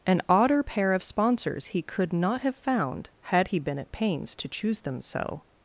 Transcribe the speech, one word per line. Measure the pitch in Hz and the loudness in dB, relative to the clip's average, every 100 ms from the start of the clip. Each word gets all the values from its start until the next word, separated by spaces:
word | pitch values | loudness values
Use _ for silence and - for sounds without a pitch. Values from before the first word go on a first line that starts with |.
An | - 185 - | 4 2 6
odder | 190 254 285 | 4 6 4
pair | 285 - 196 | 2 0 2
of | 185 | 2
sponsors | - - 220 247 - 139 - | 0 0 2 2 -2 -4 -4
he | 180 | -4
could | - - 180 | -4 -2 0
not | 170 180 254 | 2 0 0
have | 269 254 | -2 -2
found | - 247 139 - - _ | -2 0 0 -4 -12 _
had | - 180 | 0 2
he | 185 180 | 2 0
been | 143 143 | -2 -6
at | - | -8
pains | - 220 160 - - | -2 -2 -2 -6 -10
to | - | -10
choose | - 214 214 | -4 -2 -2
them | 143 123 | -4 -6
so. | - - - 151 _ _ | -6 -4 -4 -8 _ _